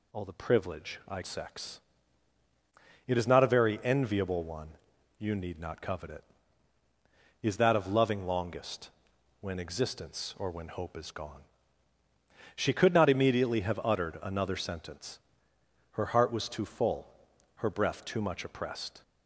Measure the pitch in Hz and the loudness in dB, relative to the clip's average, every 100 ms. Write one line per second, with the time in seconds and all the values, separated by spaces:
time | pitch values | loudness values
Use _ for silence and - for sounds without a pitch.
0 | _ 107 95 90 - 117 90 78 - - | _ -12 -10 -12 2 2 2 -10 -12 -16
1 | - 98 85 - - - - - _ _ | -10 -10 -8 -10 -10 -12 -14 -16 _ _
2 | _ _ _ _ _ _ _ _ - - | _ _ _ _ _ _ _ _ -20 -18
3 | - 120 107 131 131 123 113 107 120 139 | 0 0 6 6 8 6 4 2 0 0
4 | 123 101 92 90 82 78 78 78 _ _ | 2 0 0 -2 -4 -10 -12 -18 _ _
5 | _ _ 107 104 90 82 82 - - 92 | _ _ -4 -2 -4 -8 -10 -8 -6 -6
6 | 78 76 _ _ _ _ _ _ _ _ | -6 -14 _ _ _ _ _ _ _ _
7 | _ _ _ _ 113 95 113 110 95 110 | _ _ _ _ -4 4 4 4 2 2
8 | 110 101 92 90 87 76 - - - _ | 2 0 -2 -2 -4 -10 -12 -14 -16 _
9 | _ _ _ _ 101 92 85 87 123 - | _ _ _ _ -8 -6 -6 -2 -4 -4
10 | 82 - - - 98 85 82 - 87 85 | -12 -10 -12 -6 -6 -6 -10 -10 -10 -10
11 | 78 - 76 69 - _ _ _ _ _ | -12 -12 -12 -14 -20 _ _ _ _ _
12 | _ _ _ _ - - - - 185 175 | _ _ _ _ -20 -4 -2 4 6 8
13 | 151 135 135 123 120 113 95 98 113 101 | 6 6 4 4 2 2 0 -2 0 0
14 | 82 80 98 98 95 92 - 82 - 73 | 0 -4 -4 -2 -2 -2 -4 -8 -10 -14
15 | - - _ _ _ _ _ _ _ - | -16 -18 _ _ _ _ _ _ _ -4
16 | 104 120 120 117 - - 101 - 113 71 | 2 4 4 0 -4 -6 -6 0 0 0
17 | - _ _ _ _ - 110 98 98 - | -8 _ _ _ _ -4 -4 0 0 0
18 | - 113 101 85 - - 82 - - - | -8 -4 -4 -4 -10 -8 -8 -8 -12 -16
19 | _ _ | _ _